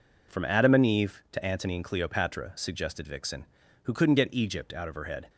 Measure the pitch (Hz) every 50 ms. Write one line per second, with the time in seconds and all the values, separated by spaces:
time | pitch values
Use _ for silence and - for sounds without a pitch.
0 | _ _ _ _ _ _ - 92 87 65 98 110 120 131 135 135 131 113 107 104
1 | 104 98 - - _ _ - - - 95 95 92 - 95 90 87 85 - 104 90
2 | 85 80 - 104 90 85 - - 62 - - - - - 87 - 80 76 - -
3 | 76 73 71 69 - - 73 69 - _ _ _ _ _ _ _ _ - 113 -
4 | 165 156 147 135 127 - - 127 113 98 - 80 71 _ - 82 85 80 71 76
5 | 76 85 73 69 - - _